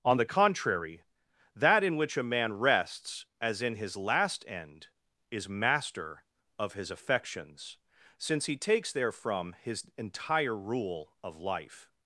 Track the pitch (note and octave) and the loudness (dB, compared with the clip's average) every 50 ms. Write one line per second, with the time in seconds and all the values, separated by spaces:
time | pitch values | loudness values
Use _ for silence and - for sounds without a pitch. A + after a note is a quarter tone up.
0 | _ B2+ B2+ B2 A#2 - - F#3+ G3+ G#3 F#3+ - - A#2+ F#2+ F2 E2+ D#2+ E2 E2 | _ 6 6 6 4 2 6 6 6 6 4 2 0 0 0 0 -2 -6 -10 -16
1 | _ _ _ _ _ _ _ _ _ _ _ G#2 B2+ D#3+ G#3 G#3+ G3 F#3 D#3+ D3+ | _ _ _ _ _ _ _ _ _ _ _ 4 6 6 6 6 4 2 2 0
2 | D#3 D3 - C#3 B2 A#2+ A#2+ A#2+ A#2 A2 G#2 G2 A#2+ C3+ B2 F#2+ F2 - - - | 0 0 0 -4 0 0 2 2 2 0 0 2 4 6 6 6 4 0 -8 -12
3 | - - - - - _ _ _ A#2 A#2 G#2+ G2 A#2+ A#2+ A2+ G#2 G#2+ F#2+ - G2+ | -12 -12 -12 -12 -14 _ _ _ -2 -2 0 0 -2 -4 -2 -4 -6 -6 -6 -4
4 | F#2+ G#2 B2 E3 G3+ F#3+ - - - - G2+ F2 D#2+ D2 D2 D#2 - - _ _ | -2 0 2 2 2 0 -2 -8 -10 -10 -10 -10 -10 -12 -18 -20 -20 -20 _ _
5 | _ _ _ _ _ _ A#2 G#2+ F#2 F#2+ G2 G2+ A2 B2 C#3+ D3 - - - F#2+ | _ _ _ _ _ _ -8 -8 -6 -6 -4 0 2 2 2 2 -2 -6 -8 -8
6 | E2 D#2 D#2 - _ _ _ _ _ _ _ - G#2+ G2 - G2+ F#2+ E2 F2+ - | -8 -8 -10 -14 _ _ _ _ _ _ _ -6 -6 -4 -4 -8 -8 -8 -8 -8
7 | - - C3+ A#2+ - - - F#2 D2+ D2+ D2+ - - - - _ _ _ _ _ | 0 2 2 2 0 -4 -10 -10 -12 -12 -16 -16 -16 -16 -16 _ _ _ _ _
8 | - - _ _ - - D#3+ D3 - - D3 C#3 - G3+ A3 A3+ - - - C#3+ | -20 -20 _ _ -2 -2 -2 -2 0 -4 -4 -4 2 2 2 2 2 -4 -2 0
9 | B2+ A2+ - - - A#2 G2+ F#2 F2 F2 F2 - - A#2+ A2+ A2 - - _ - | -2 -2 -2 -4 -2 -2 0 0 -2 -4 -8 -10 -8 -6 -6 -6 -8 -12 _ -10
10 | A2+ G2+ - - - - D#3+ D#3+ D3 B2 A2+ G2+ G2 G#2 A#2+ B2+ G#2+ F#2 F2 D#2+ | -10 -8 -8 -10 -2 0 0 2 2 0 -2 -4 -4 -2 -2 -2 -2 -2 -4 -6
11 | D2+ _ _ _ - F#2 D#2+ D#2+ E2+ F#2+ F#2 E2 D#2 - - - - _ _ _ | -8 _ _ _ -12 -12 -10 -6 -4 -2 -2 -2 -4 -10 -18 -20 -20 _ _ _
12 | _ | _